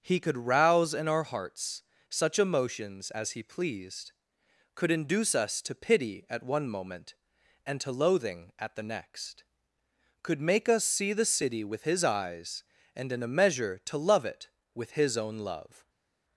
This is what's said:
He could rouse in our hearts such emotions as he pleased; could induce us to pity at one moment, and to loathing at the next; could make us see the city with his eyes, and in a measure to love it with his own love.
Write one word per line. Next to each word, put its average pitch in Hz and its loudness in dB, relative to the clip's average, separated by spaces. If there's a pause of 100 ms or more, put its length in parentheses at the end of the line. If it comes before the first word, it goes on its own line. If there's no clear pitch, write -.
He 180 2
could 151 -2
rouse 151 6
in 156 -2
our 156 2
hearts - -8 (260)
such - 0
emotions 123 0
as 110 -6
he 113 -8
pleased; 107 -8 (640)
could 170 0
induce 165 0
us 110 0
to - -8
pity 113 0
at 117 -6
one 139 -2
moment, 92 -8 (500)
and 139 -4
to 139 -6
loathing 123 2
at 110 -8
the 110 -6
next; - -10 (800)
could 156 -2
make 190 2
us 226 4
see 202 0
the 214 2
city 117 0
with 104 -6
his 175 2
eyes, 92 -2 (320)
and 127 -6
in 123 -4
a 120 -4
measure 127 2
to - -6
love 170 4
it - -8 (260)
with 117 -8
his 139 2
own 110 -4
love. 92 -8 (520)